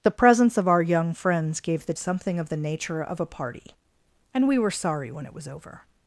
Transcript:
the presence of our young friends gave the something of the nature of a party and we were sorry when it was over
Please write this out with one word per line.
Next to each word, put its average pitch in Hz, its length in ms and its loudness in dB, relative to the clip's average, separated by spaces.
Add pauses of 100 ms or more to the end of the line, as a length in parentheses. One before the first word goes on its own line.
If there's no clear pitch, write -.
the 208 80 4
presence 240 460 6
of 185 100 2
our 175 140 6
young 165 320 2
friends 160 460 0
gave 160 260 -4
the 170 120 -4
something 180 420 -4
of 160 100 -6
the 160 80 -4
nature 156 460 -6
of 170 160 -8
a 170 60 -2
party - 500 -12 (600)
and 262 120 2
we 269 120 2
were 208 120 2
sorry 151 400 -4
when 147 140 -10
it 131 80 -16
was 156 140 -14
over 143 340 -16 (260)